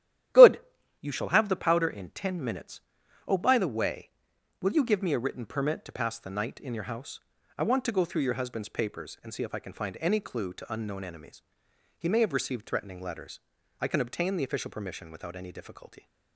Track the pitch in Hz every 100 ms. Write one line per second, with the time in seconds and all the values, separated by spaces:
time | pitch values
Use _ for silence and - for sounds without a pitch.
0 | _ _ _ 247 247 - - _ _ _
1 | 147 - 101 190 208 190 - 170 165 104
2 | 90 - 190 180 127 95 - - _ _
3 | _ - - 185 214 262 170 110 98 69
4 | - _ _ _ _ _ 185 302 233 196
5 | 185 131 127 - 113 143 139 160 - -
6 | 117 - - 98 113 - 135 117 104 120
7 | 135 - _ _ _ - 180 262 247 190
8 | 170 165 135 117 127 113 101 - 107 -
9 | 78 - 113 - 113 107 98 - 101 -
10 | 165 214 208 120 95 - - 113 104 98
11 | 92 82 - - _ _ _ _ _ _
12 | 170 220 208 135 - 123 - 117 101 92
13 | 92 82 76 - _ _ _ _ 127 156
14 | 120 - 175 190 135 139 110 110 98 -
15 | 82 80 90 90 92 87 - - - -
16 | _ _ _